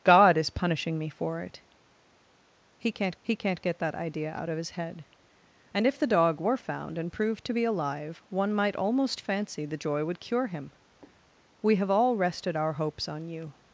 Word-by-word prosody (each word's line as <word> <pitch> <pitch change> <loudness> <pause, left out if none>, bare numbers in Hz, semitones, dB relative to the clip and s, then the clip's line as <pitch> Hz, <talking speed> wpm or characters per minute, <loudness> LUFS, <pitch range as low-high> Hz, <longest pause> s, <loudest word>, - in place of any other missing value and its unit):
God 180 0 +11
is 160 -3 +2
punishing 165 -1 -1
me 155 0 -4
for 165 +2 -4
it.' - - -11 1.2
He 230 - 0
can't 195 -4 -3
he 230 - 0
can't 190 -4 -2
get 175 -1 -1
that 160 -2 -1
idea 155 -1 -4
out 165 - -6
of 160 - -2
his 165 - -5
head. 170 -1 -7 0.7
And 205 +5 +3
if 275 +1 +1
the 300 - +2
dog 165 - +4
were 225 +10 +2
found 170 -8 -7
and 165 +1 -4
proved 215 +1 -1
to 245 - -2
be 235 0 +2
alive, 155 -6 -3
one 195 +2 0
might 205 -1 +1
almost 250 +6 +1
fancy 200 -6 -3
the 155 +1 -6
joy 150 0 -1
would 175 +1 -4
cure 250 +2 -1
him. 155 - -9 0.9
We 215 0 +5
have 200 +1 0
all 235 +5 +5
rested 180 -2 -1
our 155 +1 0
hopes 155 0 -3
on 155 +2 -8
you." 160 -3 -10
175 Hz, 195 wpm, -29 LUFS, 160-205 Hz, 1.2 s, God